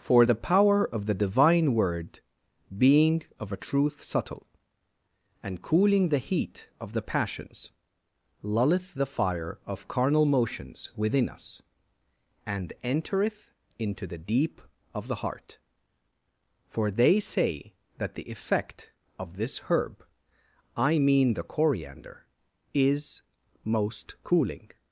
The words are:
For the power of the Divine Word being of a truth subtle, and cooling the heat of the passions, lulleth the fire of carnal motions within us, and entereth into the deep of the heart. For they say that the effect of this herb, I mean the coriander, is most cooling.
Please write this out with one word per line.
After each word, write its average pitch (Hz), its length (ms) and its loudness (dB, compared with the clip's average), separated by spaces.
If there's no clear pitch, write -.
For 120 240 6
the 117 200 2
power 202 420 4
of 104 220 -4
the 101 120 -2
Divine 135 560 4
Word 87 460 -2
being 151 500 4
of 104 140 -8
a 98 60 -4
truth 143 440 -2
subtle, - 460 -4
and 95 180 -6
cooling 196 460 4
the 143 160 0
heat - 560 -4
of 107 140 -10
the 110 80 0
passions, - 720 -6
lulleth 131 540 0
the 135 160 -2
fire 90 560 -2
of - 220 -8
carnal 147 360 2
motions 120 720 -2
within 110 320 2
us, - 360 -10
and 98 280 -4
entereth 165 680 -2
into 101 260 -2
the 85 140 -8
deep 117 420 0
of 110 140 -6
the 123 140 -4
heart. - 360 -8
For 107 240 -2
they 131 260 4
say 117 560 -2
that - 160 -6
the - 160 -10
effect - 640 -6
of 90 200 -10
this 113 300 -6
herb, - 360 -2
I 147 240 2
mean 139 340 4
the - 100 -4
coriander, 78 840 -4
is 143 520 0
most 107 580 -2
cooling. 107 480 0